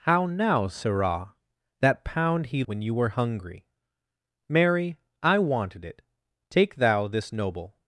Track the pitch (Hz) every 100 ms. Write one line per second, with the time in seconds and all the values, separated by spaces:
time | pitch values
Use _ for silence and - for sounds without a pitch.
0 | - 175 180 180 220 143 95 - 113 98
1 | 95 85 95 _ _ _ _ _ 135 131
2 | - 160 165 170 123 135 117 104 110 113
3 | 117 127 117 110 87 90 _ _ _ _
4 | _ _ _ _ _ 156 175 175 175 165
5 | _ _ 156 202 170 127 95 90 85 -
6 | _ _ _ _ _ 175 202 - 120 104
7 | 104 110 - 110 98 90 90 _